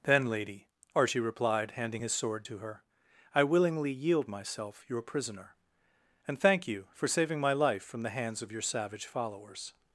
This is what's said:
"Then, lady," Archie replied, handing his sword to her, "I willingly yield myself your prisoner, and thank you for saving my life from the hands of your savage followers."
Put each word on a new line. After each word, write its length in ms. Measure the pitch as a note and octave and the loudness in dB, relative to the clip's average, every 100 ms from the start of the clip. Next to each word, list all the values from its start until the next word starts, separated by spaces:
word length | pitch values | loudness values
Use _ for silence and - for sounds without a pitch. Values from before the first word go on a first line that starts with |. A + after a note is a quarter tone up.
"Then, 240 | - C#3 B2+ | 6 4 4
lady," 420 | A2 G2+ G2+ _ _ _ | -2 -4 -10 _ _ _
Archie 240 | D#3+ B2+ B2+ | 2 4 2
replied, 520 | A2+ - A#2+ A2 G#2+ | -2 0 2 2 -2
handing 300 | - A#2 A2 | -4 -6 -4
his 140 | A2+ | -4
sword 320 | - A#2 A2 | -2 -2 -4
to 140 | G#2+ G#2 | -8 -10
her, 260 | A2 G#2+ _ _ _ _ _ | -10 -12 _ _ _ _ _
"I 100 | C#3+ | 2
willingly 480 | C#3+ F3 F3 D#3+ D3 | 6 6 4 2 -2
yield 360 | C3 D#3 E3 A2 | -2 2 2 2
myself 580 | G2+ G2 - G#2 - - | -6 -8 -8 -8 -10 -6
your 140 | A#2+ | -6
prisoner, 540 | A2+ D3 A#2 G2+ F#2+ _ _ _ _ _ _ _ - | -4 -6 -4 -10 -16 _ _ _ _ _ _ _ -8
and 120 | C#3 | 4
thank 280 | G3 F#3+ F3+ | 4 4 0
you 200 | G2+ F#2+ | -6 -8
for 160 | - D3 | -4 0
saving 320 | - D#3+ D#3 | 2 2 2
my 140 | C#3 | 2
life 300 | C#3 D3 G2+ | 4 2 2
from 180 | - A#2+ | -6 -6
the 80 | A2+ | -4
hands 320 | A#2+ A#2 A2 | -2 -4 -4
of 100 | G#2+ | -8
your 100 | A2 | -6
savage 440 | - A#2+ G#2 G#2 - | -4 -4 -4 -8 -8
followers." 680 | C3 A2+ G2+ G#2 F#2+ - _ _ | -4 -4 -6 -14 -14 -14 _ _